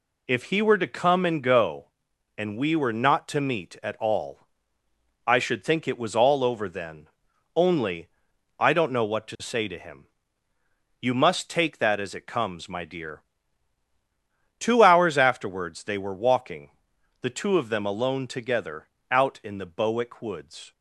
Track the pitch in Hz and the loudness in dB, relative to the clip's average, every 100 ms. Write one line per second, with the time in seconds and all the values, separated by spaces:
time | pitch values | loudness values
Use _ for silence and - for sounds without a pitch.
0 | _ _ - 127 - 196 220 190 175 - | _ _ -4 -4 0 0 2 2 0 0
1 | 175 180 180 160 127 123 95 73 - _ | 2 2 2 0 4 4 4 -4 -16 _
2 | _ _ _ - 107 104 151 160 131 110 | _ _ _ -10 -8 -4 -2 0 -2 2
3 | 135 156 - 147 139 117 82 - 104 104 | 2 2 -2 -4 -2 -4 -8 -10 -10 -4
4 | 110 101 71 71 _ _ _ _ _ _ | -2 -2 -4 -14 _ _ _ _ _ _
5 | _ _ - 123 - 117 - 160 135 120 | _ _ 2 2 2 -4 -2 -2 -2 -6
6 | 113 113 127 143 123 113 101 90 82 78 | -2 4 4 4 0 -2 -8 -8 -10 -14
7 | 80 _ _ _ _ 165 180 170 107 85 | -20 _ _ _ _ 0 2 2 0 -4
8 | - _ _ _ _ - 123 165 151 123 | -12 _ _ _ _ 0 2 2 0 0
9 | 107 107 - 113 - 120 107 85 85 69 | 0 -2 -6 -14 -8 -6 -6 -8 -14 -20
10 | 71 _ _ _ _ _ _ _ _ _ | _ _ _ _ _ _ _ _ _ _
11 | 120 123 156 185 - 170 160 - 113 101 | -4 2 2 2 -6 -2 -2 0 0 0
12 | 98 92 - 120 107 85 - 87 85 85 | -6 -12 -8 -6 -6 -8 -12 -12 -10 -12
13 | 80 76 _ _ _ _ _ _ _ _ | -14 -16 _ _ _ _ _ _ _ _
14 | _ _ _ _ _ _ - 240 202 175 | _ _ _ _ _ _ 0 8 8 8
15 | 175 143 131 123 107 92 85 82 - 101 | 6 4 2 2 -8 -6 -8 -10 -8 -6
16 | 98 92 120 127 - 78 71 _ _ _ | -6 -2 0 0 -2 -16 -16 _ _ _
17 | _ _ 131 - 208 185 117 110 101 101 | _ _ -8 -4 0 0 0 -4 -2 -2
18 | 127 135 127 131 110 120 85 78 _ _ | -2 -2 -6 -10 -4 -4 -4 -14 _ _
19 | _ 127 135 - 104 101 90 - 110 113 | _ 2 2 -2 -12 -10 -12 -2 -2 0
20 | 120 - 117 90 82 - - _ | -6 -8 -10 -10 -12 -20 -20 _